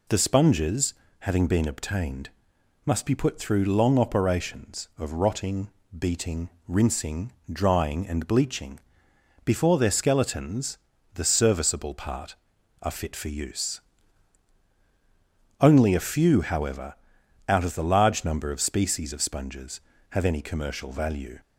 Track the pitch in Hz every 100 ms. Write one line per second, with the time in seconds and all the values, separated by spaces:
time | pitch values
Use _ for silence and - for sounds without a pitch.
0 | _ 104 - 127 160 90 78 120 139 _
1 | _ _ - 90 90 90 78 71 - 101
2 | 78 67 67 _ _ _ _ _ - 123
3 | - 131 156 - - 104 98 101 120 131
4 | 113 107 92 90 - - - - - -
5 | 78 80 101 - 95 98 101 _ _ 85
6 | 92 85 - 82 87 _ - 90 113 -
7 | 80 78 117 _ - 82 98 90 76 76
8 | 95 85 80 113 135 - 67 67 _ _
9 | _ _ _ _ - 113 160 175 110 -
10 | 143 135 120 78 69 110 135 - _ _
11 | _ - 82 - 113 92 80 73 76 69
12 | - 65 - - _ _ _ _ - -
13 | - - 80 73 67 - - - _ _
14 | _ _ _ _ _ _ _ _ _ _
15 | _ _ _ _ _ _ 139 147 110 87
16 | - 147 170 123 - 80 73 65 67 -
17 | _ _ _ _ - 98 87 85 82 95
18 | 107 92 85 78 73 71 - 98 95 -
19 | 76 71 - 71 67 65 65 - _ _
20 | _ 98 90 78 - 78 73 - 67 71
21 | 78 73 64 64 _